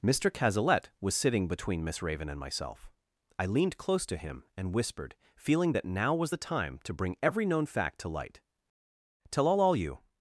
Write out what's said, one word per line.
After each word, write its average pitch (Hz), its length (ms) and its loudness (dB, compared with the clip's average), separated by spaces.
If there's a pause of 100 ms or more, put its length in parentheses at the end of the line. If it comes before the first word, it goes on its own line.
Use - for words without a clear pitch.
Mister 131 280 4
Cazalette 110 580 2 (100)
was 98 140 0
sitting 113 340 2
between 85 360 -2
Miss 80 180 -4
Raven 78 260 -4
and 73 120 -6
myself; 67 500 -8 (480)
I 92 80 0
leaned 143 320 2
close 190 300 0
to 90 100 -4
him 73 280 -10 (120)
and 92 160 -4
whispered, 104 400 -2 (240)
feeling 165 360 2
that 107 120 0
now 104 320 0
was 165 160 -2
the - 180 -6
time 87 360 -4
to - 100 -8
bring 92 300 -2
every 202 240 2
known 160 180 2
fact 95 360 -4
to 92 80 -8
light. 76 320 -8 (920)
"Tell 147 160 2
all 196 120 4
all 185 160 6
you 80 260 -2 (200)